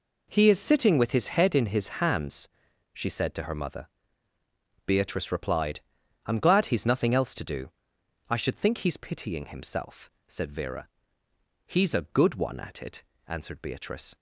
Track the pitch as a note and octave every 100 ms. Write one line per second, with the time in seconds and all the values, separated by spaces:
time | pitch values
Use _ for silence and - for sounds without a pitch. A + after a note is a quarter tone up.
0 | _ _ _ - G#3+ G3 - D4+ A3 D3+
1 | A#2+ B2+ - - F#3 C#3+ A2 G#2+ - -
2 | E3+ F#2+ C#2+ - - _ _ _ _ -
3 | F#2+ - E2 - D#2+ D2+ C#2 C2 - _
4 | _ _ _ _ _ _ _ _ - F#2+
5 | G2 G2 - F2+ - E2+ D2+ D2 _ _
6 | _ _ - A2+ D#3+ G3 - A2 A#2 B2
7 | A#2+ B2+ C3 - D#2 C#2+ C2+ _ _ _
8 | _ _ _ A#2 - - G#3 A#3 F3+ -
9 | - E3 - D#2 C#2+ C2+ - - - -
10 | - _ _ - D#2 D2 C2+ C2 - _
11 | _ _ _ _ _ _ _ F3+ F#3+ F#2
12 | D#2+ - F3 A#2 B1+ B1 - - - -
13 | _ _ - E2 - - D2+ C2 - C2
14 | - -